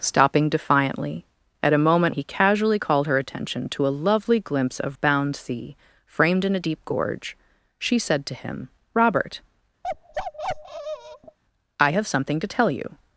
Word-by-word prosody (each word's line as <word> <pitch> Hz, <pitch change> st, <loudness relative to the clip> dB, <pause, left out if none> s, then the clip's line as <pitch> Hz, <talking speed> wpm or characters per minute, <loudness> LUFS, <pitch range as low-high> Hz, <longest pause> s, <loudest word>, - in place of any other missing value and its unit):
Stopping 150 Hz, +3 st, +4 dB
defiantly 140 Hz, -, 0 dB, 0.3 s
at 145 Hz, -, +4 dB
a 150 Hz, +1 st, +4 dB
moment 170 Hz, +1 st, +4 dB
he 140 Hz, -, -5 dB
casually 210 Hz, +5 st, +3 dB
called 145 Hz, -2 st, +1 dB
her 135 Hz, -3 st, +2 dB
attention 125 Hz, -2 st, -5 dB
to 140 Hz, -, -1 dB
a 135 Hz, +1 st, -1 dB
lovely 215 Hz, +6 st, +2 dB
glimpse 135 Hz, -, -3 dB
of 135 Hz, 0 st, -5 dB
bound 140 Hz, -1 st, +2 dB
sea 125 Hz, +2 st, -9 dB, 0.3 s
framed 175 Hz, +5 st, +2 dB
in 195 Hz, 0 st, +1 dB
a -, -, -3 dB
deep 160 Hz, -2 st, -5 dB
gorge, -, -, -4 dB, 0.4 s
she 240 Hz, -1 st, +1 dB
said 150 Hz, -9 st, -1 dB
to 135 Hz, -, -6 dB
him: 125 Hz, +1 st, -10 dB, 0.3 s
"Robert, 230 Hz, 0 st, +2 dB, 2.4 s
I 145 Hz, -1 st, +7 dB
have 210 Hz, +7 st, 0 dB
something 140 Hz, -2 st, -1 dB
to 185 Hz, -, -4 dB
tell -, -, +2 dB
you. -, -, -8 dB
150 Hz, 150 wpm, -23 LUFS, 140-195 Hz, 2.4 s, I